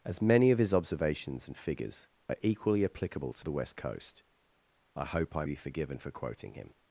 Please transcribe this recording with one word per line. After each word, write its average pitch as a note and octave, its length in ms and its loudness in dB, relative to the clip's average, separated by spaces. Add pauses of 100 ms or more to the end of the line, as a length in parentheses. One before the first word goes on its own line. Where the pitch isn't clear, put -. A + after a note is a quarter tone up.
As - 160 -4
many A#2+ 300 8
of B2 80 6
his G#2+ 160 6
observations D#2 720 0
and C#2 80 -10
figures - 540 -6 (180)
are - 140 -4
equally G#2 420 2
applicable D2 500 -4
to - 120 -12
the D#2+ 80 -4
West C#2+ 240 -4
Coast, - 480 -8 (720)
I C#2 80 -6
hope E2 320 -2
I D2+ 100 -2
be C#2+ 120 -4
forgiven C#2+ 420 -6
for C#2 140 -10
quoting G#1+ 420 -10
him. G1+ 220 -16 (140)